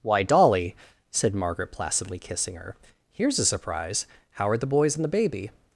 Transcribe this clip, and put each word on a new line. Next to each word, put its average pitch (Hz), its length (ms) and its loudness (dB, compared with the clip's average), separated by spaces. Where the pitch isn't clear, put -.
"Why, 104 220 2
Dolly!" 101 520 4
said 104 240 0
Margaret, 90 360 -2
placidly 92 480 -6
kissing - 360 -6
her. 87 200 -14
"Here's 269 280 -2
a 117 60 0
surprise! 85 600 -2
How 101 180 -2
are 113 80 2
the 127 80 -2
boys 147 300 2
and 160 80 -4
the 151 60 -2
baby?" 156 420 -2